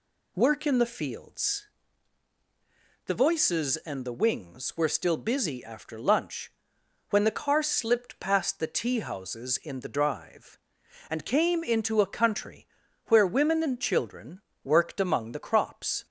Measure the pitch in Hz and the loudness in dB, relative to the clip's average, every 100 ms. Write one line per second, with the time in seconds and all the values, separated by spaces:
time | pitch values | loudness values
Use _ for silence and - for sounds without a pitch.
0 | _ _ _ - 262 294 294 247 233 - | _ _ _ 2 4 4 2 2 0 -2
1 | 147 104 76 - - - - _ _ _ | -6 -6 -12 -6 -4 -4 -10 _ _ _
2 | _ _ _ _ _ _ _ _ _ _ | _ _ _ _ _ _ _ _ _ _
3 | - 175 285 330 - 170 143 139 - 139 | -6 2 2 2 0 0 0 -4 -4 -6
4 | 123 120 220 139 87 156 - - 156 - | -6 0 0 0 -8 -12 -10 0 0 2
5 | 180 156 127 269 202 127 113 110 - 113 | 0 0 -2 -2 -2 -6 -10 -14 -12 -4
6 | 139 202 92 - - _ _ _ _ _ | 2 2 0 -14 -14 _ _ _ _ _
7 | _ 202 208 214 - 302 294 - 226 240 | _ 2 2 0 0 0 2 -4 0 -2
8 | - - 190 196 - - 160 - 240 247 | -2 -10 0 0 0 -4 -4 -2 -2 -2
9 | 135 98 92 113 127 - - 131 120 139 | -4 -8 -8 -10 -6 -6 -6 -8 -4 0
10 | 147 104 76 - - - _ _ _ - | 0 -2 -10 -20 -20 -20 _ _ _ -20
11 | - 160 - 277 339 339 302 226 214 220 | -8 -6 0 2 2 0 0 -2 2 2
12 | 202 - 226 208 - 143 _ _ _ _ | 2 2 0 0 -10 -18 _ _ _ _
13 | - 220 190 220 302 320 320 254 - 175 | 4 6 6 2 2 2 0 -2 0 0
14 | 110 87 107 185 _ _ 135 156 170 - | 0 -10 -14 -16 _ _ 2 4 4 -2
15 | 185 143 113 127 - 220 - - - - | 0 0 -2 -10 0 0 0 -6 -8 -8
16 | - | -8